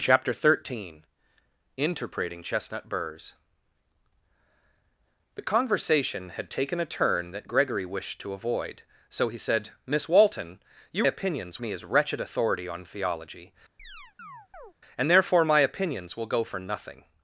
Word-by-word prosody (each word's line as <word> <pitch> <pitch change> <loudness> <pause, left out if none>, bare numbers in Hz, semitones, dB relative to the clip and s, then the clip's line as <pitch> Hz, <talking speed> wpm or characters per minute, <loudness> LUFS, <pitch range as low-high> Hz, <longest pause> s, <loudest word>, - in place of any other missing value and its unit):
CHAPTER 130 -1 +5
thirteen 105 - +1 0.7
INTERPRETING 135 - -3
CHESTNUT - - -4
BURRS - - -6 2.0
The - - -10
conversation 170 - +1
had - - -8
taken 140 +6 -2
a 170 - -1
turn 85 -10 +1
that 100 - -9
Gregory 130 -8 +2
wished 95 +1 -6
to 100 - -7
avoid, 115 +5 -4 0.3
so - - 0
he 115 - -9
said: 110 -1 0 0.2
"Miss 150 +4 -1
Walton, 185 - +5 0.3
you - - +1
opinions 140 - -1
me - - -4
as - - -6
wretched - - +2
authority 90 - -1
on 85 0 -7
theology, 85 -1 -6 1.4
and 140 +6 +1
therefore 180 -2 +7
my 155 -1 +5
opinions 140 - 0
will 115 -1 -4
go 115 - 0
for 95 - -7
nothing. 105 +3 -8
115 Hz, 130 wpm, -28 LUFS, 90-155 Hz, 2.0 s, therefore